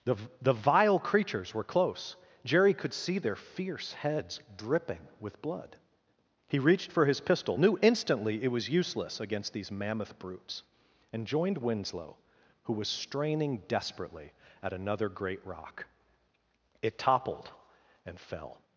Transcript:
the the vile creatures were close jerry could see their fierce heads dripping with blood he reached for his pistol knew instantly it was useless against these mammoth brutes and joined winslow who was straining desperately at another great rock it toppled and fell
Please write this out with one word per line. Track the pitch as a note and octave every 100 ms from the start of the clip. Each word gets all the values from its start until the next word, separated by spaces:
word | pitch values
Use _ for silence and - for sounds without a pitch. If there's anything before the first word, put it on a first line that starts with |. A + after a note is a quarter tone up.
the | - G#2+ A2 -
the | C#3
vile | A#2 G#2+ E3 G#3+ F#3
creatures | - G#3 G3+ G#2+ F2+
were | A2
close | - F3+ F3 F#2 - - - _
jerry | A2+ D#3+ G3
could | G3 C#3
see | - - F#3
their | B2
fierce | F#2+ - - F#3 D3 -
heads | - D3 D3+ - - - G2
dripping | G#2+ D#3+ - E2+ - -
with | G#2 -
blood | D3 F3 - - _ _ _ _ _ _ _
he | C#3+
reached | C#3 F#3 -
for | -
his | C#3+ C3+
pistol | - F3+ - F#2+
knew | F#3 F#3
instantly | A3 A#3 - C3 G#2+ G#2+
it | B2+
was | A#2+ G#2+
useless | E3+ E3+ A2 F2 -
against | G#2+ G#2 G2+
these | G#2+ F#2+
mammoth | G2+ G2+ A2 G2+ -
brutes | F#2 F#2 - - _ _ _ _ _
and | A2+ G#2
joined | D3 F3+ F3
winslow | A#2+ A2 F#2 F2+ D#2 - _ _ _ _
who | -
was | G#2+ G#2
straining | - - C#3 D3+ D3+ D3 A#2 -
desperately | G#2+ - - E2+ D#2+ D2 _ - _
at | G2
another | F#2 G2 G#2 G#2+
great | F#2 F#2+ F#2+
rock | F#2+ E2 D#2 - - _ _ _ _ _ _ _ _ _
it | A2 -
toppled | - C3 A#2 D2+ - - _ _ _ _ F#2
and | F2
fell | - F2 C#2 A#1+ _